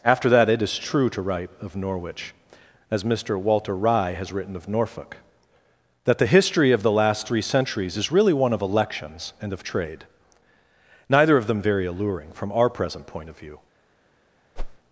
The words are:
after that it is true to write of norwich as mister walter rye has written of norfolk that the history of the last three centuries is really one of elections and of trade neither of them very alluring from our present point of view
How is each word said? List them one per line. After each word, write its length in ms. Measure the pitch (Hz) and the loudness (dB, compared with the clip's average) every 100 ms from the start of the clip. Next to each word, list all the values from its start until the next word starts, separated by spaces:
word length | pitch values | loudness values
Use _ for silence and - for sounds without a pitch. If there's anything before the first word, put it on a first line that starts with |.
after 260 | 120 127 123 | 2 2 4
that 200 | 120 107 | 4 4
it 120 | 113 | 2
is 160 | 104 - | -2 -4
true 320 | - 151 123 | -4 0 0
to 100 | - | -2
write 300 | 95 90 90 - | -4 -6 -8 -12
of 140 | 98 | -12
norwich 580 | 98 95 92 85 - - _ _ - _ _ _ | -8 -6 -6 -8 -12 -16 _ _ -20 _ _ _
as 160 | 110 | -4
mister 320 | 107 113 - 98 | 0 -2 -2 -2
walter 380 | 101 107 - 95 | 2 0 0 -2
rye 360 | 110 117 90 | 2 2 0
has 200 | 87 95 | -6 -8
written 220 | 95 95 | -8 -8
of 120 | 92 101 | -12 -4
norfolk 500 | 107 110 - - - _ _ _ _ _ _ _ _ | -2 -2 -6 -18 -20 _ _ _ _ _ _ _ _
that 120 | - 120 | 0 2
the 80 | |
history 460 | 117 180 190 - 135 | 6 6 4 2 4
of 100 | 117 | 4
the 100 | 110 | 4
last 360 | 104 107 107 - | 4 2 0 -2
three 160 | 117 | -2
centuries 540 | - 139 139 113 92 92 | 0 0 0 -4 -4 -4
is 140 | 101 | 0
really 220 | 175 214 | 2 2
one 200 | 143 127 | 2 2
of 100 | 107 | 0
elections 680 | 98 104 104 - 76 82 - _ | 0 0 0 -6 -12 -14 -16 _
and 120 | 104 | -10
of 80 | 98 | -8
trade 440 | - 104 80 78 - _ _ _ _ _ _ _ _ _ _ | -6 -6 -6 -10 -20 _ _ _ _ _ _ _ _ _ _
neither 300 | 139 156 143 | 4 6 4
of 80 | |
them 160 | 107 107 | 2 0
very 240 | 101 101 | 0 0
alluring 460 | 90 90 104 90 76 | -2 -4 -4 -4 -10
from 200 | - 101 | -12 -6
our 180 | 107 120 | 2 0
present 360 | - 87 85 | 0 -6 -6
point 240 | 73 85 80 | -14 -14 -16
of 80 | 76 | -18
view 240 | 78 73 _ _ _ _ _ _ _ _ _ - - - _ | -18 -20 _ _ _ _ _ _ _ _ _ -8 -8 -10 _